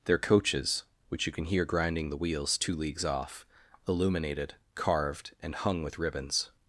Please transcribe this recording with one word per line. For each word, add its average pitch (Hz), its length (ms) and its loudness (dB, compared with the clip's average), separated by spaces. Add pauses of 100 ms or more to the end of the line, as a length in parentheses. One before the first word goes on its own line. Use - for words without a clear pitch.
Their 87 120 4
coaches, - 640 4 (260)
which - 180 -4
you 82 40 -4
can 80 140 -6
hear 90 200 2
grinding 82 460 0
the 71 60 -4
wheels 76 420 -2
two - 160 -2
leagues 78 300 -4
off, 69 420 -4 (420)
illuminated, 85 640 0 (200)
carved, 76 580 0 (100)
and 82 140 -6
hung 90 280 0
with 73 140 -6
ribbons. 71 520 -2 (200)